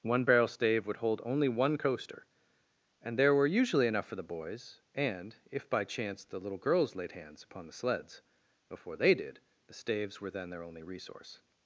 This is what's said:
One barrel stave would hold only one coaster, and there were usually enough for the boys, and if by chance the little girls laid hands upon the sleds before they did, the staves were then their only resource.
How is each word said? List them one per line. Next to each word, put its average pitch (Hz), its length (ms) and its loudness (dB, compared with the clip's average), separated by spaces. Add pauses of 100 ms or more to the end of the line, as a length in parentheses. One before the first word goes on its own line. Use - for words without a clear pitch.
One 120 220 2
barrel 120 240 6
stave 110 400 2
would 104 100 -2
hold 113 260 0
only 139 240 2
one 131 300 2
coaster, - 480 -4 (760)
and 117 180 -4
there 143 160 6
were 143 120 6
usually 175 400 4
enough 107 200 0
for - 80 -8
the 95 80 -8
boys, 82 580 -10 (140)
and 110 400 -4 (160)
if - 180 -6
by 110 140 2
chance 101 420 -6
the - 140 -8
little 98 180 -6
girls 151 380 2
laid 90 160 -6
hands 76 320 -16
upon 87 240 -14
the 76 60 -16
sleds - 480 -4 (460)
before 90 280 -12
they 139 180 4
did, 73 260 -4 (280)
the - 60 -20
staves 104 460 -4
were 98 120 -6
then 90 180 -8
their 87 140 -10
only 82 200 -14
resource. - 580 -14 (240)